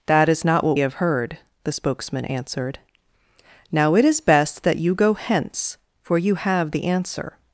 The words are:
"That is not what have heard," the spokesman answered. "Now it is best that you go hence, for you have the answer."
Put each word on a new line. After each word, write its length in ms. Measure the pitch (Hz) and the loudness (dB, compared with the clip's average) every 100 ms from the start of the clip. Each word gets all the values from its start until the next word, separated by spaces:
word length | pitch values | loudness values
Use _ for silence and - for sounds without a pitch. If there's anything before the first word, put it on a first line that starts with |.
"That 240 | - 156 156 | 2 4 4
is 140 | 156 | 2
not 200 | 165 165 | 2 0
what 160 | 151 143 | 2 0
have 180 | 139 - | -2 -2
heard," 420 | 175 135 117 - _ _ | -2 -2 -4 -10 _ _
the 80 | - | -8
spokesman 560 | - 143 123 - 131 | -4 -4 -4 -8 -8
answered. 540 | 123 131 127 - 127 - _ _ _ _ _ _ _ - _ | -6 -8 -8 -8 -8 -10 _ _ _ _ _ _ _ -20 _
"Now 240 | 156 151 | 0 4
it 100 | 180 | 6
is 160 | 294 302 | 4 2
best 420 | - 151 151 - | 4 4 4 -2
that 140 | 175 156 | -2 0
you 180 | 170 | 0
go 180 | 185 214 | 2 2
hence, 640 | 208 - 196 - - - - _ _ | 0 0 -2 -2 -8 -10 -12 _ _
for 180 | - 170 | -2 0
you 160 | 190 | 0
have 360 | 185 196 185 156 | -2 0 -2 -2
the 140 | 151 | -4
answer." 520 | - 180 185 - - _ _ | -2 -2 -4 -10 -12 _ _